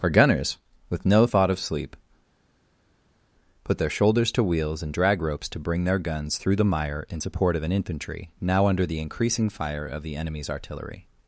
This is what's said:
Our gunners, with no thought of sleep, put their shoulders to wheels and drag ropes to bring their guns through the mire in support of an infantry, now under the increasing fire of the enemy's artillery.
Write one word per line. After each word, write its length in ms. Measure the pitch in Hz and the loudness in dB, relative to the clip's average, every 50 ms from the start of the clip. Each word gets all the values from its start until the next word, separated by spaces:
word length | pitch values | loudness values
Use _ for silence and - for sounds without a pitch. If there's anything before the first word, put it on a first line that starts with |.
| - | 0
Our 60 | 87 | 4
gunners, 480 | 76 101 131 143 98 71 131 - - _ _ _ _ _ _ _ | 6 6 6 6 4 2 0 -4 -6 _ _ _ _ _ _ _
with 160 | 90 82 - | -6 0 2
no 220 | 92 101 107 117 | 6 6 6 6
thought 260 | 120 - 98 95 90 | 6 4 2 2 2
of 80 | 95 - | 0 -2
sleep, 380 | - - 80 73 69 69 - - _ _ _ _ _ _ _ _ _ _ _ _ _ _ _ _ _ _ _ _ _ _ _ _ _ _ _ _ _ _ _ _ _ | -4 -6 -4 -6 -6 -8 -12 -20 _ _ _ _ _ _ _ _ _ _ _ _ _ _ _ _ _ _ _ _ _ _ _ _ _ _ _ _ _ _ _ _ _
put 140 | - 98 - | -2 0 0
their 100 | 82 76 | 0 -2
shoulders 420 | - - 104 107 110 120 117 - | 0 2 4 4 4 4 0 2
to 120 | - - 110 | 2 0 2
wheels 360 | 90 85 80 78 78 80 80 | 2 2 0 0 -2 -4 -4
and 120 | 85 76 73 | -6 -6 -2
drag 280 | 85 90 98 104 90 | 2 2 2 2 2
ropes 280 | 80 78 73 71 - - | 0 -2 -4 -4 -8 -10
to 100 | - 78 | -10 -6
bring 240 | 73 85 85 87 87 | -2 -2 0 0 2
their 160 | 90 95 95 | 0 0 0
guns 380 | 80 82 78 76 76 76 - | -2 -4 -6 -4 -6 -6 -8
through 180 | - - 95 98 | -2 0 0 2
the 80 | 98 104 | 2 2
mire 420 | 101 85 76 76 73 73 73 - _ | 2 2 0 -2 -4 -6 -8 -8 _
in 100 | 87 | -10
support 400 | 80 - - - - 95 90 82 | -8 -8 -6 -2 0 2 2 2
of 60 | 80 | 0
an 100 | 76 82 | 0 0
infantry, 560 | 92 101 - - 82 76 - - 78 80 80 - _ _ | 0 0 -2 -2 -6 -6 -6 -10 -10 -10 -12 -14 _ _
now 240 | 92 90 92 95 101 | -2 0 2 4 4
under 180 | 101 95 90 90 | 4 4 2 0
the 160 | 78 82 78 | 0 -2 -4
increasing 480 | 78 78 - - 117 120 - - 110 104 | -4 -8 -4 -2 -2 -2 0 0 -2 -2
fire 380 | - - 80 73 76 73 76 | -2 -4 -6 -4 -4 -6 -6
of 160 | 73 71 78 | -6 -8 -8
the 140 | 76 80 73 | -6 -6 -6
enemy's 340 | 73 80 80 78 76 73 - | -4 -6 -6 -6 -6 -6 -6
artillery. 580 | 73 73 - - 76 - 73 71 - - - _ _ _ _ | -8 -8 -8 -10 -10 -10 -10 -12 -12 -14 -18 _ _ _ _